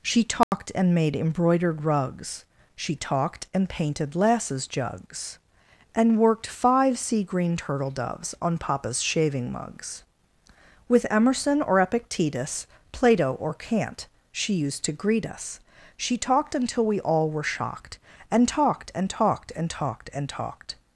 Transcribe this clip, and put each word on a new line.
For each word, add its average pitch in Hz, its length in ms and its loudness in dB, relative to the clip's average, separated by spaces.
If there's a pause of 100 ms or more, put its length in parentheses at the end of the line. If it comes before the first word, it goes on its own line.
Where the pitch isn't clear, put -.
She - 220 2
talked - 500 0
and 180 220 2
made 156 200 2
embroidered 165 680 2
rugs, 147 600 -2 (320)
She - 200 -4
talked - 580 -4
and 185 160 0
painted 147 460 -4
'lasses 196 500 2
jugs, - 720 -8 (560)
And 226 260 4
worked 226 280 4
five 254 500 4
sea 220 260 0
green 175 320 0
turtle 139 360 -2
doves 131 500 -6
On 170 160 0
papa's 135 420 -4
shaving 139 520 0
mugs; - 520 -12 (840)
With 240 240 4
Emerson 262 500 2
or 190 180 4
Epictetus, 156 880 -2 (260)
Plato 175 420 4
or - 200 -4
Kant, - 540 -4 (240)
she - 240 -2
used 147 300 -2
to 160 60 -2
greet 202 320 0
us: - 360 -12 (360)
She - 220 -2
talked 277 380 0
until 247 320 0
we 214 140 0
all 160 280 2
were 151 140 -4
shocked, - 560 -6 (320)
And 240 160 6
talked - 480 0
and 190 120 -2
talked - 480 0
and 165 140 -4
talked - 460 -6
and 143 120 -4
talked! - 500 -10 (180)